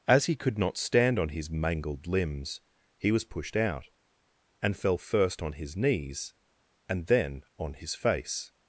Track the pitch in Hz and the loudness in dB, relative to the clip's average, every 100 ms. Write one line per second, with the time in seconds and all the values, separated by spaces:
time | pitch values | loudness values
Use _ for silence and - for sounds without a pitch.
0 | - 131 - 151 135 107 92 - - 120 | 6 4 4 0 0 2 0 0 2 4
1 | 123 120 80 80 78 80 80 80 73 71 | 6 2 0 -2 -4 -2 0 0 -4 -6
2 | 80 92 85 71 71 - _ _ _ _ | 0 0 0 -4 -8 -12 _ _ _ _
3 | 101 110 - 82 73 110 110 69 - _ | 0 0 -2 -10 -4 0 0 -2 -10 _
4 | _ _ _ _ _ _ 101 95 98 87 | _ _ _ _ _ _ -2 0 0 0
5 | - 107 92 - 80 76 73 80 135 98 | 0 2 2 0 -6 -6 -8 -2 0 0
6 | 69 67 - _ _ _ _ _ - 95 | -4 -10 -12 _ _ _ _ _ -6 -6
7 | 82 120 73 69 _ - 80 - 80 - | 2 2 2 -8 _ -8 -8 -8 -12 -2
8 | 120 78 - - - _ | -2 -2 -4 -10 -12 _